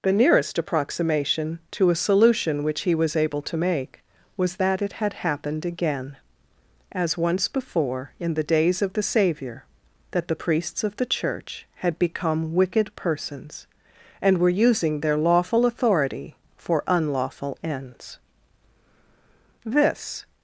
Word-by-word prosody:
The 190 - +3
nearest 220 +5 +4
approximation 160 0 -1
to 185 -3 +3
a - - +1
solution 195 -5 +4
which 150 0 -1
he 175 -2 +2
was 160 -1 0
able 155 -2 0
to 165 - -4
make, 165 -5 -2 0.4
was 180 -1 0
that 190 0 0
it 200 -1 -2
had 210 -2 -2
happened 155 -2 -3
again, 150 -6 -3 0.8
as 175 -2 -1
once 170 +2 +1
before 145 - -3
in 170 -1 -2
the 155 0 -1
days 165 +4 +2
of 195 -2 0
the 210 - -1
Saviour, 155 - 0 0.5
that 175 -1 -2
the 160 - 0
priests 170 +4 -2
of 210 -1 -3
the 255 - 0
church - - -3
had 175 -2 -2
become 160 -2 -1
wicked 190 +3 +2
persons, 150 -3 -5 0.6
and 195 -2 +4
were 180 +1 +4
using 180 -7 +3
their 150 -1 +1
lawful 175 +9 +3
authority 195 - 0 0.2
for 165 -3 -1
unlawful 140 -5 -1
ends. 135 -6 -8 1.5
This 295 +7 0
170 Hz, 140 wpm, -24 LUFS, 155-190 Hz, 1.5 s, nearest